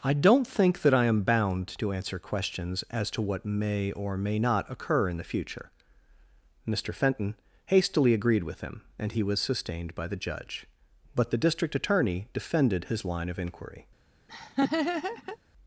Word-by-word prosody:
"I 135 0 +3
don't 220 - +7
think 180 -3 +3
that 145 -3 +6
I 125 -2 +5
am 110 -3 +3
bound 95 -4 +2
to 105 -3 -2
answer 95 0 -4
questions 95 -1 -4
as 110 -3 -2
to - - -3
what 100 -2 -3
may 105 -1 -1
or 100 -1 -5
may 105 +2 -1
not 115 -4 +1
occur - - 0
in 85 -2 -4
the 85 - -10
future." - - -5 1.0
Mister 110 -2 -2
Fenton 110 -7 0 0.3
hastily 155 -10 +5
agreed 110 -2 +2
with 80 - -9
him, - - -10 0.2
and 105 0 -4
he 115 0 -1
was 100 0 0
sustained 85 -9 -3
by 85 - -6
the 100 - -5
judge. 90 - -7 0.5
But 120 -1 +1
the 115 - +1
District 165 +4 +1
Attorney 105 - +1
defended 120 - +1
his 110 -3 -4
line 85 -1 -3
of 90 - -7
inquiry. 90 -1 -9
105 Hz, 165 wpm, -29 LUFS, 95-120 Hz, 1.0 s, don't